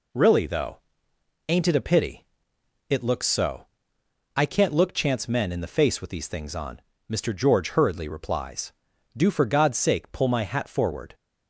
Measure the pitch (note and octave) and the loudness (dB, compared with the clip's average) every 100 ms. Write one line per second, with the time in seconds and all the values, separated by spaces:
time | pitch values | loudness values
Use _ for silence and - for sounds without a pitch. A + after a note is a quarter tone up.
0 | _ B2 G3 D#3 D#2 E2 B1 - _ _ | _ 2 6 6 2 -4 -4 -8 _ _
1 | _ _ _ _ - F3 F3 C#3+ - F3 | _ _ _ _ -2 0 2 0 4 2
2 | D#2 - _ _ _ _ _ _ _ C3+ | 2 -8 _ _ _ _ _ _ _ -2
3 | A#2+ B2 - - E2 B1+ - _ _ _ | 0 -2 -2 0 0 -2 -16 _ _ _
4 | _ _ _ - D3 - G3 D3 F#3 - | _ _ _ -2 0 2 2 4 2 0
5 | D3 B2+ - A#2+ F#2+ F2 E2+ - C#3+ - | -2 -2 -2 -2 -2 -4 -4 2 2 0
6 | F#2+ E2+ - E2+ D2+ E2 C#2 A#1+ _ _ | -8 -8 -8 -8 -8 -8 -8 -12 _ _
7 | - A2 - G2 C3+ G#2+ E2+ - B2+ F2 | -8 -6 -4 0 2 2 2 0 0 0
8 | D#2 D#2 - E2 C2 B1 - _ _ _ | -8 -8 -4 -4 -4 -10 -12 _ _ _
9 | _ A2+ F#3 - A#2+ C#3 D3+ A#2+ - G2 | _ 0 0 2 0 2 2 2 -2 -2
10 | - - C3 A#2+ G2 - - - G#2 C#2 | -4 -2 0 0 -2 -4 -4 -2 -2 -2
11 | - - _ _ | -12 -20 _ _